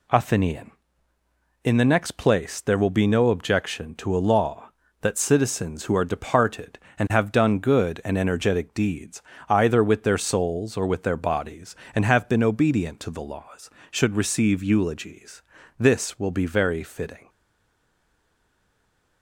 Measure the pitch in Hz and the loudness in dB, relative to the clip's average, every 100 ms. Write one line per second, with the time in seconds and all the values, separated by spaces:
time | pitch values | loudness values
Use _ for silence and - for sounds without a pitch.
0 | _ 120 - 107 92 76 - _ _ _ | _ 0 2 0 0 -4 -14 _ _ _
1 | _ _ _ _ _ _ 123 120 123 165 | _ _ _ _ _ _ 0 2 4 2
2 | - - 135 101 - - - 98 101 98 | -2 0 2 2 0 -8 -2 0 2 2
3 | 104 113 123 95 - 98 - - 80 80 | 2 4 2 0 0 -2 -2 -12 -12 -10
4 | - 92 98 110 76 - - _ _ _ | -4 0 2 2 0 -8 -20 _ _ _
5 | 104 - - 139 131 - 85 78 - 95 | -4 -4 2 2 2 -4 -8 -10 -2 -2
6 | 87 101 - 127 110 - - - - - | 0 -4 2 2 2 -2 -18 -20 -20 -6
7 | 104 110 104 117 110 101 110 135 87 80 | 0 0 2 2 2 2 2 2 0 -4
8 | - 95 92 87 104 87 78 - 104 85 | -4 0 0 0 0 0 -2 -2 -2 -2
9 | - - - - - 104 113 117 107 107 | -10 -20 -20 -20 0 4 4 4 4 2
10 | 107 98 - 98 87 85 110 101 95 90 | 2 0 0 -2 -2 -4 -8 -4 -2 -2
11 | - 82 85 76 71 76 87 - - 110 | -2 -2 -2 -2 -4 -16 -20 -20 -6 -2
12 | 101 123 - 117 113 110 156 120 82 78 | 2 2 2 2 2 2 0 0 -2 -8
13 | - 82 73 69 - - - - - - | -12 -10 -10 -12 -16 -20 -20 -20 -12 -2
14 | 120 101 101 - 107 98 98 107 87 76 | 0 0 -2 0 0 0 2 0 0 -6
15 | - - - - _ - - - 123 110 | -14 -18 -20 -20 _ -20 -20 0 2 2
16 | - - 98 92 90 98 92 82 78 - | -4 -6 -4 -2 -2 0 0 -2 -8 -10
17 | 80 85 - _ _ _ _ _ _ _ | -12 -12 -20 _ _ _ _ _ _ _
18 | _ _ _ _ _ _ _ _ _ _ | _ _ _ _ _ _ _ _ _ _
19 | _ _ | _ _